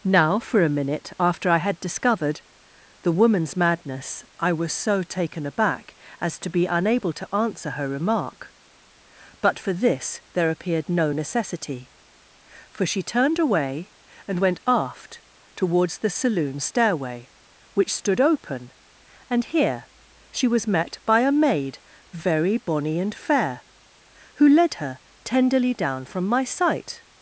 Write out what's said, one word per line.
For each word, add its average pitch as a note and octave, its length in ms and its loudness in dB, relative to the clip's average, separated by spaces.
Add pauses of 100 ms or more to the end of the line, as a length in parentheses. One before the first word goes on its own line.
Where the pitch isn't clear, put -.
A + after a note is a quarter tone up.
Now F#3 360 4
for A3 240 2
a D#3 60 4
minute C#3+ 500 -2
after F3 280 0
I E3+ 120 4
had F3+ 200 -4
discovered F3 640 -2 (600)
the F3 80 2
woman's F3+ 440 2
madness, E3 720 -2 (140)
I F3 120 0
was D#3+ 220 -2
so G3 300 0
taken E3+ 420 -6
aback D3 500 -2 (240)
as E3+ 200 -4
to - 100 -6
be F3 160 0
unable F3+ 480 0
to - 180 -10
answer G#3 400 -4
her C#3 160 -4
remark; D3+ 680 -4 (840)
but F#3+ 180 0
for G3 140 -4
this F3+ 480 -2 (120)
there E3+ 160 2
appeared D#3+ 400 -2
no E3+ 240 2
necessity; D3 800 -6 (800)
for - 140 -4
she F#3 180 -4
turned C#4+ 360 2
away E3 520 0 (340)
and F#3 140 -4
went F3+ 300 2
aft E3+ 520 -2 (360)
towards F3 420 0
the G#3 160 -2
saloon D3+ 460 -2
stairway, C#3 720 -2 (420)
which - 220 0
stood F#3+ 240 -2
open, D3 520 0 (560)
and A#3+ 180 0
here D3+ 400 0 (440)
she - 160 -2
was A#3 220 2
met E3+ 380 0
by A3 160 4
a C#4 100 2
maid G3+ 480 0 (320)
very E3+ 440 0
bonny D#3 440 -2
and G#3 160 -4
fair, E3+ 500 -2 (680)
who D4 120 6
led D#4+ 280 6
her C3+ 240 -6 (240)
tenderly B3 500 2
down C3 320 -2
from F3+ 180 -4
my A#3+ 200 0
sight. - 580 -2 (200)